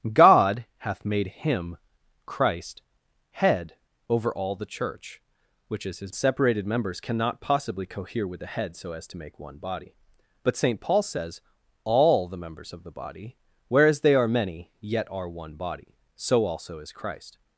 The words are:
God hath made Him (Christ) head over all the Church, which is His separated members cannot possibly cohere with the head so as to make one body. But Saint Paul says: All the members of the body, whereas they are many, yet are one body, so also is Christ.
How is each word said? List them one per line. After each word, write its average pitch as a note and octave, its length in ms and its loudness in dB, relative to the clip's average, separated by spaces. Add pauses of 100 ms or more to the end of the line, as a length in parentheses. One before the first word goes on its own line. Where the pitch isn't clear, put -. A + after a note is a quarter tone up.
(100)
God A#2+ 540 8 (140)
hath - 260 -6
made G2+ 220 0
Him F2 500 -4 (480)
(Christ) - 560 -4 (500)
head G2 420 0 (360)
over A#2 240 0
all F#2+ 220 -6
the G2+ 100 -8
Church, - 560 -10 (460)
which - 180 -8
is F#2 140 -8
His F#2+ 140 -12
separated B2+ 520 2
members G2+ 340 -2
cannot A#2 420 -4
possibly G#2+ 440 -2
cohere G2+ 420 -6
with F2 120 -10
the E2+ 80 -10
head F2+ 280 -6
so F2 180 -10
as D#2+ 140 -12
to - 100 -14
make D2+ 220 -14
one D2 180 -14
body. F#2 360 -8 (500)
But B2+ 140 0
Saint A#2+ 240 0
Paul G3+ 220 2
says: - 380 -8 (420)
All A#2+ 440 4
the F#2 100 -8
members E2 360 -12
of E2 100 -14
the E2+ 80 -14
body, D#2+ 460 -12 (300)
whereas D3 340 6
they C#3+ 140 6
are B2 120 4
many, F#2+ 440 -2 (100)
yet A2 300 -4
are F#2 180 -6
one E2 260 -12
body, D#2+ 400 -10 (200)
so A#2 300 2
also E2 340 -6
is D2+ 120 -16
Christ. - 480 -12 (180)